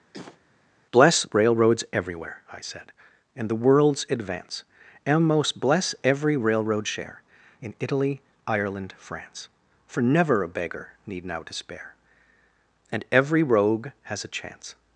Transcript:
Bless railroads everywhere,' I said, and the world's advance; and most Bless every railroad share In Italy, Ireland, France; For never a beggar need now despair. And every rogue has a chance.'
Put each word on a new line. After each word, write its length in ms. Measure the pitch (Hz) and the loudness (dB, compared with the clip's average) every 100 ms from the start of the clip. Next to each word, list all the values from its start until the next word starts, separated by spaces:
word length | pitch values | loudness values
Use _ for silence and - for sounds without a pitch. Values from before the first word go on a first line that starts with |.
| _ - - _ _ _ _ _ _ | _ -20 -20 _ _ _ _ _ _
Bless 360 | 117 151 - - | 6 6 6 0
railroads 500 | 104 110 117 113 113 - | 2 2 4 4 2 -2
everywhere,' 500 | 110 90 85 80 - _ | -6 -6 -10 -12 -16 _
I 80 | 87 | -18
said, 320 | - 90 - _ _ _ _ | -16 -16 -18 _ _ _ _
and 160 | 131 107 | -10 -6
the 60 | 113 | 2
world's 500 | 123 139 147 139 - | 6 6 6 2 -4
advance; 540 | 123 98 87 - - _ _ - - | -6 -4 -8 -8 -14 _ _ -20 -10
and 220 | - 156 165 | 0 2 4
most 320 | 151 143 - | 2 0 -2
Bless 380 | 127 165 - - | 0 0 -2 -2
every 320 | 127 139 151 147 | 0 2 0 0
railroad 500 | 110 110 110 107 104 | 0 0 0 -2 -4
share 360 | - - - _ _ - _ | -10 -12 -16 _ _ -20 _
In 140 | 110 - | -16 -8
Italy, 420 | 127 139 139 139 _ _ - | -4 0 -2 -4 _ _ -4
Ireland, 480 | 107 101 98 95 - | -2 -2 -4 -10 -14
France; 520 | - 85 - - - _ _ _ | -14 -14 -14 -20 -20 _ _ _
For 160 | _ - | _ 0
never 420 | 123 160 165 110 | 2 4 4 0
a 60 | 87 | 0
beggar 420 | 90 85 - - _ | -4 -6 -8 -16 _
need 200 | - 92 | -12 -10
now 180 | 90 82 | -8 -10
despair. 540 | 80 - - - - _ _ _ _ _ _ _ _ _ _ | -10 -14 -14 -16 -18 _ _ _ _ _ _ _ _ _ _
And 120 | 110 - | -8 2
every 320 | 127 139 160 | 2 4 0
rogue 460 | 151 110 104 110 123 _ | 4 4 4 0 -6 _
has 200 | - 104 | -12 -12
a 60 | - | -10
chance.' 480 | - - - - - _ | -12 -14 -16 -20 -20 _